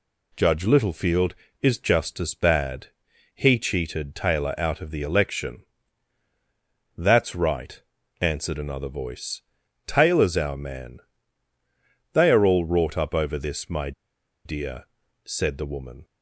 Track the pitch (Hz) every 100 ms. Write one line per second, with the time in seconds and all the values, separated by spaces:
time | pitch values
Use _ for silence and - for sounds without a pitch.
0 | _ _ _ - 87 80 95 139 110 80
1 | 90 87 90 - _ _ 139 120 - 85
2 | - - 85 - 87 76 69 65 - _
3 | _ _ _ _ 139 120 - 92 80 80
4 | 73 - 92 78 71 - 82 78 80 76
5 | 71 92 98 - 64 60 _ _ _ _
6 | _ _ _ _ _ _ _ _ _ -
7 | 87 117 - 87 82 67 67 - _ _
8 | _ _ 85 73 - 73 73 67 69 71
9 | 64 - - - _ _ _ _ - -
10 | 165 175 98 85 73 69 69 65 62 62
11 | _ _ _ _ _ _ _ _ _ _
12 | _ 147 175 120 101 92 82 85 80 -
13 | 78 80 76 73 73 71 - 80 71 -
14 | _ _ _ _ - 76 69 62 _ _
15 | _ _ - - 78 69 73 69 64 64
16 | - _